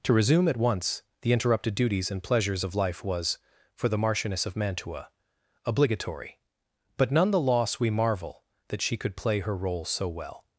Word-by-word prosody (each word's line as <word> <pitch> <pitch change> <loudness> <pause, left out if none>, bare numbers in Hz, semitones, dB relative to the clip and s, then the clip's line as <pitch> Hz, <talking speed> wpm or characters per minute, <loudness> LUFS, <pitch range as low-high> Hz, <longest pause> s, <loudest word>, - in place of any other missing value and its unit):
To 125 - +4
resume 145 - +5
at 140 - +1
once 115 -7 0 0.2
the 120 - +1
interrupted 115 -3 +2
duties 100 -5 +1
and 95 -2 -6
pleasures 100 -3 +1
of 95 - -5
life 95 -4 -1
was, 85 -4 -1 0.4
for 120 - 0
the 105 - 0
Marchioness 110 -4 0
of 100 - -7
Mantua, 100 -4 -5 0.6
obligatory; 115 -2 -1 0.6
but 130 - +2
none 180 +7 +5
the 190 - +4
loss 120 -5 +2
we 115 -2 +2
marvel 110 -5 -1 0.3
that - - -5
she - - +1
could 95 -1 -5
play 105 +1 0
her 105 0 -3
role 90 -3 -4
so 95 - -1
well. 85 -1 -10
105 Hz, 180 wpm, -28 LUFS, 95-120 Hz, 0.6 s, resume